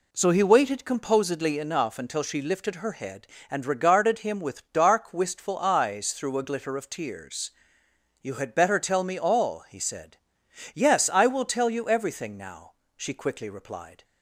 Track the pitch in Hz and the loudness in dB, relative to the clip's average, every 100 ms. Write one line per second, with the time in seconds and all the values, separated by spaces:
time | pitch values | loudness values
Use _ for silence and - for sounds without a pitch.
0 | _ - 185 175 196 233 262 269 - 247 | _ 0 2 4 8 6 6 -4 -4 -4
1 | - 214 180 165 160 147 151 156 117 - | 2 2 2 -2 -2 -2 -2 0 0 -2
2 | 123 156 143 151 143 185 - 175 214 - | -6 -4 -4 -4 -4 -4 -4 -6 -8 -8
3 | 101 98 _ - - 139 131 135 165 190 | -12 -12 _ -20 -8 -6 -4 2 6 6
4 | 214 220 208 208 151 - _ 160 175 220 | 4 0 -4 -4 -6 -8 _ 4 4 4
5 | - 170 185 - - 190 190 175 117 104 | 0 -4 -4 -4 -8 -4 0 2 0 -2
6 | - - 139 135 135 135 139 135 - - | -8 -6 -4 -4 -4 -6 -6 -8 -8 -10
7 | 151 87 71 - - _ _ _ _ _ | -8 -10 -12 -10 -10 _ _ _ _ _
8 | _ _ 131 127 135 165 180 202 - 185 | _ _ -10 -6 -2 2 4 2 0 -2
9 | 185 185 165 233 147 82 - 98 - 98 | -2 -2 0 2 0 -4 -16 -10 -8 -8
10 | 80 _ _ _ _ - - 151 277 - | -16 _ _ _ _ -20 -16 0 4 4
11 | - 185 240 269 254 240 240 233 226 226 | 4 4 4 2 -4 0 0 -2 0 0
12 | 202 - 110 101 95 85 - _ _ _ | 0 -6 -10 -10 -14 -16 -20 _ _ _
13 | - - 139 - 107 98 - 92 85 90 | -10 -4 -4 -4 -10 -12 -12 -12 -12 -20
14 | _ _ | _ _